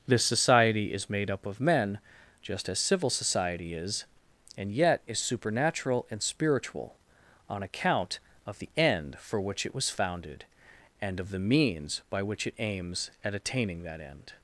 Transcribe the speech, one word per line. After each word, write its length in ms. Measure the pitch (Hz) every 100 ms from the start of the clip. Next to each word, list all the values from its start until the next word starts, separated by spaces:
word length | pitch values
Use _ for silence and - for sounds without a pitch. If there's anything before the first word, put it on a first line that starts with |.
| -
This 180 | 120
society 600 | - 117 - 120 113 107 104
is 240 | 98 -
made 180 | 101 98
up 160 | 98
of 160 | 104 98
men, 380 | 147 151 101 101 - - - _
just 280 | - 95 -
as 100 | 95
civil 300 | - 190 143
society 640 | - - 107 90 87 85
is, 320 | 82 92 107 - _ _ _ - -
and 160 | 101
yet 300 | 110 170 139 -
is 140 | 110
supernatural 880 | - 120 110 113 156 - 131 123 -
and 120 | 107
spiritual, 760 | - - 156 131 - 73 60 - _ _ - - -
on 120 | 101
account 580 | 95 - 185 135 98 - _ - -
of 140 | 104
the 100 | - -
end 400 | 160 92 71 73
for 220 | - 107
which 240 | 98 98 -
it 80 |
was 160 | 135 -
founded, 560 | - 95 87 80 69 - _ - - - _
and 180 | 101 92
of 120 | 92
the 60 | 95
means 600 | 98 143 139 80 73 - _
by 120 | 98
which 240 | 101 101 117
it 80 | -
aims 520 | 110 95 90 87 - _ 107
at 80 |
attaining 480 | 101 - 131 107 85
that 180 | 85 80
end. 320 | 71 73 - -